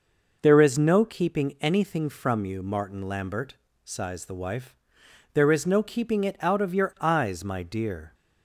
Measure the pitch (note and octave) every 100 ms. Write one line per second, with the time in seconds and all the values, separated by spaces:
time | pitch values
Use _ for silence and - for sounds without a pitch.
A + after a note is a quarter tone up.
0 | _ _ _ _ D3+ D3 D3+ C3 D3+ F#3+
1 | A3+ - E3+ D#3+ C#3 - D3+ F#3+ F#3+ E3+
2 | D3+ - C3+ A2+ F#2+ F#2+ F#2 G2+ G2+ G2
3 | F#2+ G2 F#2+ G#2 C#3 _ _ _ - -
4 | F#2+ F2+ - F#2 F2+ A#2 B2+ _ _ _
5 | - - _ D3+ D3 D#3 F3+ G3+ G#3 A#3+
6 | A#3 G#3+ G3 F#3+ E3+ G3+ G3 F#3+ F#3+ _
7 | D#3 D#3+ A2+ F2 G2 F#2 E2+ A2 A2+ E2+
8 | D#2 _ _ _